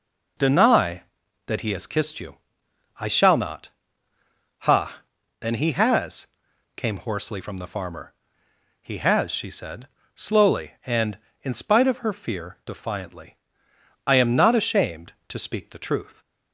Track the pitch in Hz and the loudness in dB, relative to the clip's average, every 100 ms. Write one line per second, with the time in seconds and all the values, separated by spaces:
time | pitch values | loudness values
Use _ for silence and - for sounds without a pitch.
0 | _ _ _ _ 135 147 233 214 87 90 | _ _ _ _ 2 6 6 6 2 -6
1 | _ _ _ _ - 110 107 90 - 156 | _ _ _ _ -6 -4 -2 -4 -2 -2
2 | 147 - 78 - _ _ _ _ _ - | -2 -6 -14 -16 _ _ _ _ _ -8
3 | 107 - 190 147 85 78 - _ _ _ | -2 4 4 4 0 -8 -16 _ _ _
4 | _ _ _ _ _ _ - 120 80 - | _ _ _ _ _ _ 2 2 2 -12
5 | _ _ _ _ 113 113 160 139 233 196 | _ _ _ _ -4 -2 -2 2 2 2
6 | 85 - - _ _ _ _ - 117 95 | -2 -12 -14 _ _ _ _ -6 -4 -4
7 | - 104 - 101 98 95 90 104 92 82 | -4 -6 -6 -8 -8 -10 -8 -6 -6 -10
8 | - _ _ _ _ _ _ _ - 101 | -14 _ _ _ _ _ _ _ -10 -2
9 | 143 208 95 - 98 - 82 87 127 _ | 0 0 -2 -6 -8 -10 -10 -12 -14 _
10 | _ - - 214 208 101 78 _ - 120 | _ -12 0 4 4 2 -4 _ -2 0
11 | 110 104 _ _ 139 120 - 214 262 240 | 0 -4 _ _ -6 -6 2 4 4 0
12 | 226 190 - 95 85 - - 101 - 101 | -6 -6 -6 -6 -8 -12 -12 -8 -6 -6
13 | 90 87 80 _ _ _ _ _ _ _ | -8 -14 -20 _ _ _ _ _ _ _
14 | - 135 120 123 190 240 - 214 117 82 | 2 4 4 4 4 4 2 0 0 -4
15 | 85 _ _ - - 104 - - - 131 | -16 _ _ -10 -6 -8 -10 -16 -4 -4
16 | - - _ _ _ | -4 -20 _ _ _